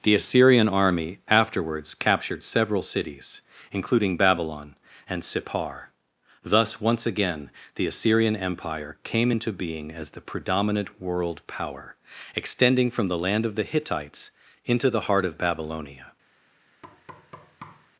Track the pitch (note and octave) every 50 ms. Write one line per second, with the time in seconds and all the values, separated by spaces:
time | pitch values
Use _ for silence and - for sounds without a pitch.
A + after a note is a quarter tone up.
0 | - A2 G#2 F#2 - - - B2+ B2+ C3 B2+ A#2+ G#2+ - F#2 G2 G2 F#2+ F2+ E2+
1 | D#2+ D#2+ F#2+ - _ - G#2+ A2 A2 - - G2 E2 D#2+ D#2 D#2 D2+ - - _
2 | - G#2+ G2 F#2 - - F#2 D#2+ - - - A2 A2+ G#2 G#2+ F#2+ F2 - - G2+
3 | E2 D#2 C#2+ C#2 - - - - _ _ _ - - _ - G2 F2+ - - -
4 | G#2 F#3+ F2+ E2 G2+ F#2+ F#2 E2+ E2 D#2+ D#2 D2 D2 D2 C#2+ _ _ _ - -
5 | _ - F#2 F2 E2 - - - - - - F#2+ D#2+ D2 C#2 - - - _ _
6 | _ _ _ _ _ _ _ _ _ F2 F#2+ A2 A2+ - - - G#2 A2+ A#2 A2+
7 | - A#2 F#2+ G#2 G2+ F2+ E2 D2+ D2 - _ - - - _ - F#2+ E2 - -
8 | - A2+ A2 A2+ A2+ A2 G#2+ G2 F#2 F2+ F2+ E2+ - E2+ D#2 D#2 D2+ D2 D#2 _
9 | _ - - A2+ A#2 B2 A#2+ A2+ - A2+ G2 E2+ F#2 E2 D#2+ D#2 D2+ D2+ D#2+ D#2+
10 | D2+ D2 - - _ - - F#2 D2 - F#2 G2 G#2 G#2+ G#2 G#2 G2+ - - _
11 | F#2 F2+ F2 F2+ F2 E2+ E2+ - _ - - - E2+ D2+ C#2 C#2 - - - _
12 | _ - - - - - - - - - - - B2+ B2 C3 B2+ B2+ B2 - -
13 | G#2 F2+ F2+ E2+ F2 F#2 G2+ A2 A2+ A2+ G#2 A2 G#2 - - D#3 - - - D#2
14 | D2+ D2 - - - - _ _ _ _ _ _ _ - A#2+ A#2+ - C3 G#2 G#2+
15 | - - G2+ G2 F#2 F2 D#2 - F2 F2 E2+ D#2+ D#2 D#2 D#2+ D#2+ D2+ C#2 C#2 C2+
16 | - - _ _ _ _ _ _ _ _ _ _ _ _ _ _ - - - _
17 | _ - - - _ _ - - - _ _ _ - - - _ _ _ _